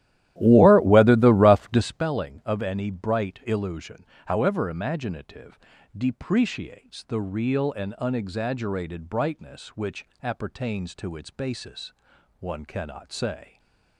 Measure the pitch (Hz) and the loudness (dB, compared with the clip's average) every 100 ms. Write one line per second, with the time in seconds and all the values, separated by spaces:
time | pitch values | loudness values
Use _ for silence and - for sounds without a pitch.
0 | _ _ _ - 107 117 190 208 92 104 | _ _ _ 0 6 8 10 6 6 6
1 | 113 120 123 104 104 101 - 117 - - | 8 6 6 8 8 6 4 -2 -2 -6
2 | 160 131 73 69 - 107 101 98 104 92 | -6 -4 -8 -12 -8 -6 -4 -6 -6 -8
3 | 110 113 98 - - 107 98 80 - - | -4 -2 -4 -10 -6 -4 -4 -8 -12 -20
4 | _ _ - 107 139 202 95 82 110 156 | _ _ -4 -2 0 -2 -6 -6 -6 -6
5 | 120 80 - 60 - _ _ _ _ 98 | -8 -10 -14 -20 -20 _ _ _ _ -4
6 | 127 - - 214 240 - 90 - _ - | -4 -4 -2 0 0 -4 -14 -16 _ -20
7 | - 113 98 101 120 135 143 107 98 - | -8 -6 -4 -4 -2 -2 -4 -6 -10 -6
8 | 123 123 98 101 117 131 110 98 85 85 | -6 -6 -6 -8 -6 -6 -6 -6 -6 -12
9 | 82 110 151 151 71 - - - 101 - | -8 -4 -4 -8 -18 -20 -18 -10 -10 -10
10 | - _ 123 - 101 - 123 104 90 - | -20 _ -10 -8 -12 -8 -8 -6 -10 -10
11 | 95 80 - - 135 120 - - - _ | -12 -12 -16 -12 -10 -10 -14 -18 -20 _
12 | _ _ _ _ 90 78 76 101 78 69 | _ _ _ _ -12 -10 -10 -12 -12 -14
13 | - - 113 78 - _ _ _ _ | -16 -8 -8 -8 -18 _ _ _ _